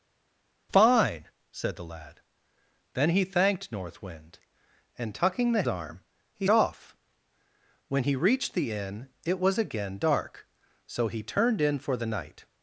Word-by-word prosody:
Fine!" 210 - +5 0.2
said - - -4
the 85 - -11
lad. 80 -3 -14 0.7
Then 145 +6 +2
he 190 +2 +3
thanked 190 - +1
North 90 -4 -8
Wind, 80 -3 -13 0.6
and 115 -3 -5
tucking 190 - +1
the 220 -5 +2
arm, 85 -4 -5 0.3
he - - -3
off. - - +2 0.9
When 135 -1 0
he 140 - +1
reached 195 - +2
the 145 - -1
inn, 105 +4 -6 0.2
it 180 +2 -1
was 190 +2 +2
again 105 - -3
dark, - - -1 0.4
so 120 -2 -2
he 110 0 -6
turned 220 - +1
in 145 -1 +2
for 130 0 -2
the 115 -1 -4
night. 100 -9 -6
130 Hz, 145 wpm, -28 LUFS, -, 0.9 s, Fine